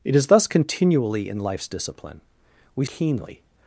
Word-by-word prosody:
It 130 - -1
is 140 -2 +4
thus 210 +3 +7
continually 145 - +1
in 100 +1 -7
life's 100 -2 -5
discipline. - - -10 0.5
We 135 - -1
keenly. 145 -3 -5
135 Hz, 145 wpm, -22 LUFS, 105-160 Hz, 0.5 s, thus